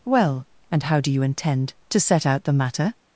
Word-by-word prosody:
"Well, 175 Hz, -, +1 dB, 0.2 s
and 155 Hz, -4 st, +1 dB
how 150 Hz, 0 st, +2 dB
do 140 Hz, -, -1 dB
you 135 Hz, 0 st, 0 dB
intend 135 Hz, -1 st, -1 dB, 0.2 s
to 215 Hz, -, +3 dB
set 170 Hz, -3 st, +3 dB
out 135 Hz, 0 st, +1 dB
the 150 Hz, -, +1 dB
matter?" 140 Hz, -, 0 dB
145 Hz, 210 wpm, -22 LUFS, 135-165 Hz, 0.2 s, to